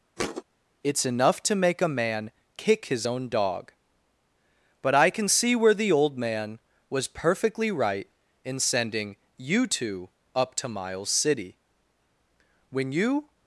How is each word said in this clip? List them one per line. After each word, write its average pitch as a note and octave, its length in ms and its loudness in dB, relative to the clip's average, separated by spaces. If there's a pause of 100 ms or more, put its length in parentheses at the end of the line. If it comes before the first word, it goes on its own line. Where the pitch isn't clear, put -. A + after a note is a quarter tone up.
(840)
It's C#3+ 220 -2
enough B2+ 380 4
to G#3+ 120 0
make F3+ 260 2
a F3 80 2
man A2+ 420 -2 (260)
kick G#3+ 300 2
his A#2+ 200 -2
own B2 240 -4
dog. G2 440 -2 (1080)
But C3+ 140 2
I D3+ 160 6
can G3+ 180 -2
see A#3+ 280 2
where A3 180 6
the G3+ 180 2
old C#3+ 260 2
man A2 420 -6 (280)
was C3+ 200 -4
perfectly G#3+ 640 -2
right G#2 360 -2 (360)
in C3 160 -6
sending A2 560 -2 (200)
you F3+ 300 0
two G2 440 -6 (240)
up B2+ 220 0
to - 120 -6
Miles F#2+ 420 -8
City. A#2+ 480 -2 (1120)
When C3 220 -4
you B3 360 0 (200)